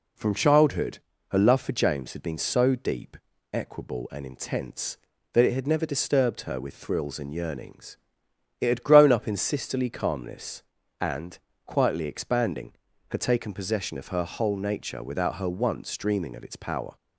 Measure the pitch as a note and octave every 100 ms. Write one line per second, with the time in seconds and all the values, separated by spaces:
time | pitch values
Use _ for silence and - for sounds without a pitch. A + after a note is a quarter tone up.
0 | _ _ G#2+ G2 D3+ D3 D#3 F2+ C2 -
1 | _ _ _ G2 G#2 C3 - B2+ G2+ C#2+
2 | B1+ D2 E2+ D#2+ - B2 C3 B2+ - B1+
3 | G1+ - _ _ _ - - - B1+ B1+
4 | A#1+ C#2+ C2+ B1+ - B2 C2 - - -
5 | _ _ _ A#2 A#2+ B2+ C3 D#3 D#3+ C#3+
6 | - C#3 B2+ A2+ - C2 C2+ - - F2
7 | D2 C#2+ C#2+ D#2+ E2+ C#2 G1+ - - -
8 | _ _ _ _ _ _ - - - D3+
9 | D3 A2+ - G2+ - C#3 - B2+ B2+ -
10 | F#2 C#2+ A#1 A1 - - _ _ _ _
11 | E2+ C#2 E2+ - _ _ - - B2 E2
12 | D2+ - - B2 A2+ C2+ A#1 _ _ _
13 | _ G2+ - A#2+ A2 G2+ F#2+ G#2+ - C#2
14 | - F2+ E2+ - A2 G2+ G#2 G#2+ - A#1+
15 | A#1+ C#2+ F2+ F2 F#2 F2+ A#2 C#2 - -
16 | G#2 G2+ D2+ A#1 G#1+ - - D2 G#1 -
17 | _